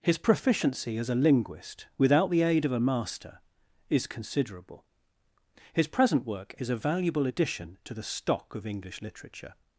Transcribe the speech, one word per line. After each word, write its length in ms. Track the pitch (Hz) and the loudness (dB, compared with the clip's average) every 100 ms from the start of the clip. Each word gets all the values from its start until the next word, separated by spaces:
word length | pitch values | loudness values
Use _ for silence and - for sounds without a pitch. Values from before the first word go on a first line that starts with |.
His 140 | - 160 | 2 2
proficiency 800 | - 175 262 - 147 127 120 113 | 2 4 2 2 0 -2 -6 -4
as 140 | 117 | 0
a 40 | |
linguist, 720 | 123 151 135 98 78 - - - - | 2 6 6 2 -8 -16 -18 -20 2
without 320 | 131 147 190 | 4 6 4
the 100 | 175 | 2
aid 240 | 165 160 | 2 2
of 60 | 143 | 0
a 80 | 123 | 0
master, 600 | 123 127 107 - 92 95 _ _ _ _ _ | 0 0 -4 -10 -16 -20 _ _ _ _ _
is 200 | 143 - | 0 0
considerable. 760 | - 107 143 123 92 90 78 _ _ _ _ _ _ _ _ - | -10 -4 -4 -4 -6 -16 -20 _ _ _ _ _ _ _ _ -4
His 140 | - 151 | -2 0
present 380 | - 254 139 | 4 4 4
work 300 | 113 98 98 - | 0 -6 -8 -8
is 140 | 120 | -4
a 40 | |
valuable 520 | 117 147 175 180 151 135 | -2 0 0 0 0 -2
addition 520 | 123 170 - 87 92 | 0 -2 -2 -12 -14
to 100 | - | -12
the 100 | 110 | -10
stock 520 | - - - - _ 113 | -8 -6 -2 -2 _ -10
of 100 | 107 | -8
English 360 | 101 92 - | -8 -10 -12
literature. 540 | 110 - - - - - _ | -12 -14 -18 -16 -18 -20 _